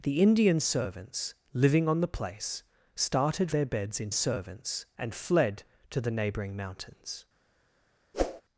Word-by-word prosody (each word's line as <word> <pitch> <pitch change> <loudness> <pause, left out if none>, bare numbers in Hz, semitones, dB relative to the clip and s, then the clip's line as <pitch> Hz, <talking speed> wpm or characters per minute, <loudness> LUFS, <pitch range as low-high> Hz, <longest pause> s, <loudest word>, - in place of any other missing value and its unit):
The 140 +2 0
Indian 205 -4 +7
servants - - -2 0.2
living 140 +5 +5
on 160 +2 +3
the 175 - +2
place 110 -8 -6 0.3
started 155 +6 +1
their 150 -1 +2
beds 110 -4 -3
in 105 -2 -6
servants, - - -2
and 120 -2 -6
fled 150 - +2 0.3
to 140 - -2
the 120 0 -2
neighboring 105 -2 -3
mountains. 95 -2 -9
135 Hz, 125 wpm, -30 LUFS, 105-160 Hz, 0.3 s, Indian